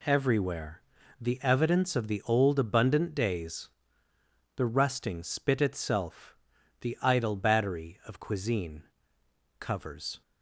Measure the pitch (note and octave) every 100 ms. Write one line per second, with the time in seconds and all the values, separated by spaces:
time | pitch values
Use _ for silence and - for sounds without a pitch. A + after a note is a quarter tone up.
0 | - C#3+ C3 A2 F#2 E2+ D#2+ D#2 _ _
1 | - - A#2 B2+ C3+ C3 D#3 F3 F3+ B2+
2 | G#2+ G#2 - A#2 C3+ C#3 A2+ A2+ B2+ D3
3 | E3 D3 G#2+ F2+ E2 - - _ _ _
4 | _ _ _ _ _ - A#2+ A#2+ C3+ -
5 | A2 E2+ - - - C3+ C#3+ - - A2
6 | E2+ - - _ _ _ _ _ A#2+ B2
7 | C3 B2+ A2+ G2 G#2+ A2 G2+ F2 E2 -
8 | - F#2+ - G2+ G2+ A2+ E2+ D2+ - _
9 | _ _ _ _ _ _ - G2 D#2 D2+
10 | - - _ _